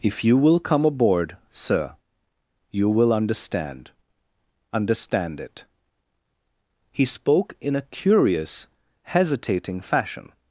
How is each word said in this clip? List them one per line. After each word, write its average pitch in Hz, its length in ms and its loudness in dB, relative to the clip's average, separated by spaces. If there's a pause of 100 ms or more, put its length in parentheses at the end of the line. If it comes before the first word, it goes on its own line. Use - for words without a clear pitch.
"If - 220 -2
you 113 120 6
will 156 240 4
come 151 240 0
aboard, 110 540 0 (140)
sir, 76 440 -4 (760)
you 101 180 0
will 113 240 2
understand 87 800 -4 (840)
understand 101 640 -2
it." - 260 -16 (1300)
He 139 140 0
spoke 151 560 0
in 139 140 -4
a 139 100 -6
curious, 113 840 0 (360)
hesitating 123 800 -2
fashion. - 500 -4 (180)